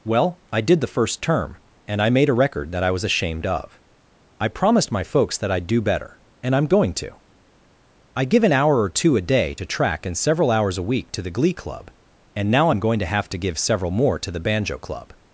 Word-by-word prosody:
Well, 120 +11 +1
I 110 -1 0
did 170 +9 +4
the 120 - -1
first - - -1
term, - - -1 0.3
and 105 0 -2
I 105 - +3
made 135 +4 +4
a 130 -2 +3
record 85 - -1
that 90 0 -3
I 90 - +2
was 90 -1 -2
ashamed 80 -1 -1
of. - - -5 0.6
I - - 0
promised - - +2
my - - -2
folks - - 0
that 100 - -4
I'd 90 -2 -2
do 115 +1 +2
better; 105 -3 -3 0.2
and 130 +2 0
I'm 145 +3 +2
going 195 +3 +3
to. - - -7 1.0
I 130 - 0
give 230 - +4
an 200 - +4
hour 140 -1 +4
or 100 - +1
two 140 - +3
a - - -2
day 90 - +1
to - - -9
track - - -2
and 90 -2 -6
several 155 - +2
hours 105 -4 +1
a 90 - -4
week 120 +2 -3
to - - -5
the 95 - -8
Glee 165 - +1
Club, - - -12 0.5
and 105 0 -2
now 155 +7 +5
I'm 105 - +1
going 110 0 +1
to 100 - -3
have 105 -2 -2
to 95 - -7
give 90 -4 -4
several 90 0 0
more 115 - +1
to - - -7
the 85 - -6
Banjo 105 +2 -2
Club. - - -12
110 Hz, 240 wpm, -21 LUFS, 95-135 Hz, 1.0 s, now